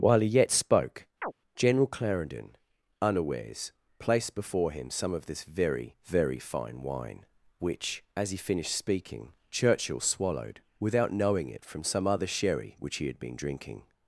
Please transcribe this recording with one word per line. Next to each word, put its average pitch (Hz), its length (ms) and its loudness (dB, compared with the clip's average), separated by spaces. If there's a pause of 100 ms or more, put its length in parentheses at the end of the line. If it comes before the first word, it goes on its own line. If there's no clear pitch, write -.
While 113 200 8
he 110 60 2
yet 117 240 6
spoke, - 580 2 (480)
General 127 320 4
Clarendon, 80 680 -4 (460)
unawares, 73 720 -2 (260)
placed - 360 0
before 90 360 0
him 71 180 -8
some 92 240 -4
of 82 140 -4
this - 180 -8
very 73 580 -2
very 76 360 2
fine 62 440 -8
wine, 60 440 -8 (320)
which, - 440 -4 (140)
as 101 140 -2
he 95 80 -6
finished 90 360 -2
speaking, 62 600 -4 (160)
Churchill - 500 2
swallowed 67 600 -2 (180)
without 110 320 2
knowing 98 380 2
it 53 120 -14
from - 220 -12
some 95 220 0
other 98 200 2
sherry 76 520 -2
which - 180 -8
he 76 100 -4
had 64 120 -6
been 60 180 -10
drinking. 65 460 -8 (260)